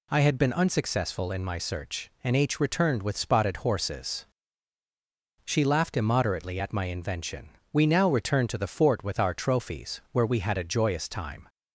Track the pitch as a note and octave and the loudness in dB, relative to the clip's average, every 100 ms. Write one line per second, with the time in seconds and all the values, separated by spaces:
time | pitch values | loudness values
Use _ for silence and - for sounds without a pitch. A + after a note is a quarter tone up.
0 | _ D3 D3 C3 C3 D#3 F#3 - - G#2 | _ 4 4 4 0 2 2 0 -2 -2
1 | E2+ - F2+ F#2+ F#2 F2 - D#2+ D2 - | -2 -4 -4 -2 -4 -4 -4 -6 -6 -10
2 | - _ B2+ C3 C#3+ - C#3+ - E3+ A#2+ | -10 _ 0 2 2 0 -2 2 2 2
3 | G2+ - - A#2 G#2 - B2+ G2 - C#2 | -2 -4 2 4 4 0 -2 0 -2 -6
4 | - - - _ _ _ _ _ _ _ | -8 -10 -12 _ _ _ _ _ _ _
5 | _ _ _ _ - - C#3 D3 E3 C3 | _ _ _ _ -2 2 2 2 0 0
6 | G#2+ B2 A#2 F2+ F2+ F#2 G2 G#2+ F#2 F2+ | 2 2 2 -2 -4 -6 -2 -2 -2 -4
7 | F2 F2 - D2+ - _ _ D3 D#3 E3+ | -4 -6 -6 -10 -14 _ _ 2 4 4
8 | G3 B2+ - C#3 A#2+ G2 F#2+ - D3+ A2 | 4 2 2 0 0 -2 -6 2 2 4
9 | G2+ G2 F#2+ F2 - B2+ - D#2+ - - | -2 0 0 0 0 -2 -2 -10 -8 -14
10 | _ B2+ A2+ A#2+ F2+ F#2+ E2+ A#2 G#2+ E2+ | _ 0 2 0 0 -2 -2 0 0 0
11 | - - D2+ G#1+ - _ _ | -6 -8 -8 -12 -18 _ _